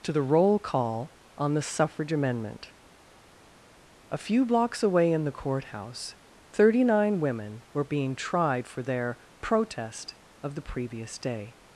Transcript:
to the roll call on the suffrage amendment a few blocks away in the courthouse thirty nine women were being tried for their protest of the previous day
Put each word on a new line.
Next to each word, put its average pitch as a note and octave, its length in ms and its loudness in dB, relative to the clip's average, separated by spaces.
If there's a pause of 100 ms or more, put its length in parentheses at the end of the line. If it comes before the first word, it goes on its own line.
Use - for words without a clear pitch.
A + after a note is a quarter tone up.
to - 80 -2
the D3+ 100 2
roll E3 360 6
call A#2+ 560 -2 (240)
on D3 160 2
the D3+ 80 2
suffrage D3+ 500 -2
amendment B2 640 -2 (1400)
a D3 80 -6
few B3 280 2
blocks A#3 360 2
away F3 300 4
in D#3 140 2
the C#3+ 60 -2
courthouse B2 840 -6 (360)
thirty A3+ 320 6
nine G#3 360 4
women A#2 520 -4
were D3 120 -2
being C#3 320 -2
tried C#3+ 520 0
for - 140 -10
their B2 380 -4 (220)
protest A3 760 -4 (260)
of C#3+ 140 -6
the D3+ 60 -6
previous A2+ 580 -8
day A#2 380 -8 (180)